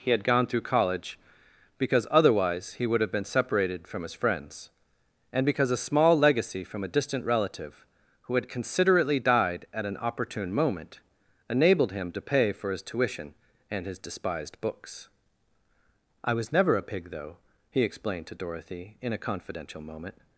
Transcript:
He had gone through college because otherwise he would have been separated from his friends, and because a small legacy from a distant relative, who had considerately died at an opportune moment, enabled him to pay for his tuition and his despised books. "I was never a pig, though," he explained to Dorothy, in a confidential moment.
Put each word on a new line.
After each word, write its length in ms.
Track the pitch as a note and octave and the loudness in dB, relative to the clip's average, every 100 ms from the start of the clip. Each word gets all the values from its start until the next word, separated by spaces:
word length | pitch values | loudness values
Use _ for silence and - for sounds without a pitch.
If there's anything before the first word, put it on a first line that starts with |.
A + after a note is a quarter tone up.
He 100 | - | 0
had 120 | A2+ | 0
gone 240 | G2+ B2 A#2+ | 2 2 2
through 140 | A#2+ | -2
college 580 | - B2+ F#2+ F#2 - - _ _ _ _ _ _ | 0 2 2 -2 -6 -16 _ _ _ _ _ _
because 300 | C3 B2+ - | 2 2 4
otherwise 640 | D#3 D3+ G#2+ F#2 F2 - - | 6 6 4 2 -2 -8 -4
he 80 | B2 | 0
would 140 | A2+ | 2
have 100 | G#2+ | 2
been 240 | G#2+ G2 | -2 0
separated 520 | C3 B2 G#2 F#2 F2+ E2+ | 0 2 0 0 -4 -8
from 140 | G2+ | -10
his 140 | E2+ | -10
friends, 560 | - A#2 F2 D2 - - _ _ _ _ _ _ | -2 0 0 -6 -18 -20 _ _ _ _ _ _
and 140 | C3 | 0
because 240 | C3+ C#3 C3 | 0 2 0
a 80 | B2 | 0
small 400 | - D3 D#3+ E3 | 0 4 6 6
legacy 460 | D3 A#2+ - F#2+ | 6 4 -2 -8
from 200 | F2+ G#2 | -8 -8
a 80 | F#2+ | -2
distant 320 | C3+ - C3 | -2 -2 -4
relative, 600 | A2 A#2 G2+ - D2 - _ _ _ _ | 0 0 0 -6 -12 -14 _ _ _ _
who 120 | - | -2
had 160 | B2 A#2+ | -2 -2
considerately 680 | B2 - - F#3 F3+ C#3 C#3+ | -8 -4 2 4 4 4 2
died 480 | B2+ A#2+ F#2 F2+ - | 4 4 4 -2 -8
at 120 | A2 | -6
an 120 | G#2 G2 | -4 -4
opportune 560 | A#2+ - A#2 A2+ F#2 | -4 -4 -6 -4 -2
moment, 480 | G#2+ D#3 F2 D#2+ - _ _ _ _ _ | 0 0 -2 -8 -18 _ _ _ _ _
enabled 420 | A#2+ E3 F3+ A2+ | 4 4 4 2
him 220 | G2 F2+ | 0 -4
to 80 | F#2+ | -6
pay 320 | - C#3 A2 | 0 2 2
for 180 | F#2+ G2+ | 0 -4
his 100 | F#2+ | -4
tuition 520 | - A#2 B2 - D2 - _ _ _ | -6 -2 -2 -2 -12 -16 _ _ _
and 160 | G#2 | -6
his 140 | F2+ F2+ | -6 -10
despised 600 | - - F#2+ E2 D2 - | -12 -6 -4 -4 -8 -6
books. 480 | - - - - - _ _ _ _ _ _ _ _ _ _ _ | -6 -6 -16 -18 -20 _ _ _ _ _ _ _ _ _ _ _
"I 100 | - | -2
was 200 | A#2 A2+ | -2 0
never 240 | D#3+ F#3 G#2+ | 2 4 2
a 60 | |
pig, 280 | - G2 E2+ | 0 -8 -8
though," 280 | D#2+ D2+ - _ _ _ | -10 -10 -14 _ _ _
he 120 | C3+ | 0
explained 460 | A2 - A2 F2+ D#2+ | 0 -2 -6 -6 -8
to 80 | |
Dorothy, 600 | F2 F2 E2 - F2+ F#2+ A2 | -10 -8 -8 -10 -12 -12 -10
in 100 | B2+ | -6
a 140 | G#2+ | -4
confidential 560 | - F#2+ - D#2+ D2+ D#2+ | -4 -6 -8 -12 -10 -12
moment. 380 | D#2 D#2 F2 - _ | -12 -10 -12 -14 _